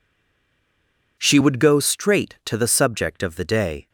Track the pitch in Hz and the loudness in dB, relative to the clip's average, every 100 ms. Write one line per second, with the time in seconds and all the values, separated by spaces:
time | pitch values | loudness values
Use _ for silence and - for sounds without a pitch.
0 | _ _ _ _ _ _ _ _ _ _ | _ _ _ _ _ _ _ _ _ _
1 | _ _ - 143 139 127 151 147 - - | _ _ 2 4 4 2 2 4 0 -4
2 | 202 196 101 - - 110 110 - 139 107 | 0 0 -2 -12 -8 -4 -2 0 0 -2
3 | 85 _ 92 80 85 110 95 73 _ | -6 _ -8 -6 -4 -2 -4 -8 _